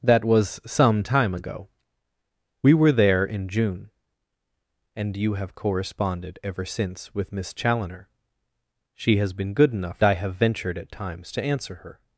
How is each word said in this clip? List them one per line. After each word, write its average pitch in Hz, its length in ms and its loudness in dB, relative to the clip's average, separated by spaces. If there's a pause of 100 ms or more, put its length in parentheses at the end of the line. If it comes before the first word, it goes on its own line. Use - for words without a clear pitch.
"That 117 220 4
was 113 400 2
some 110 380 2
time 120 300 0
ago?" 92 360 -10 (920)
"We 139 100 8
were 156 180 6
there 98 320 4
in 98 260 -4
June." 101 420 -2 (1040)
"And 104 200 -4
you 104 200 0
have 98 200 -8
corresponded 92 880 -4
ever 92 220 -6
since - 480 -6
with 101 180 -6
Miss 98 220 -8
Challoner?" 95 560 -4 (840)
"She 110 240 2
has 101 160 -2
been 98 200 -6
good 143 200 4
enough 90 300 -4
I 101 120 4
have 92 200 -6
ventured 95 420 -2
at - 140 -12
times - 420 -10
to 120 100 -4
answer 131 340 -4
her." - 240 -18 (160)